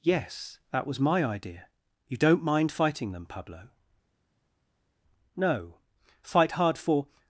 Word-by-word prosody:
"Yes, 175 -2 -2
that - - -2
was 140 -2 -6
my 160 +6 +3
idea. 95 - -7 0.4
You 125 - -7
don't 160 +5 +5
mind 155 0 +1
fighting 155 -9 -1
them, 85 -1 -13
Pablo?" - - -15 1.7
"No; 85 -1 -2 0.5
fight 165 -2 +4
hard 170 -2 +1
for 145 -4 0
150 Hz, 125 wpm, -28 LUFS, 105-160 Hz, 1.7 s, don't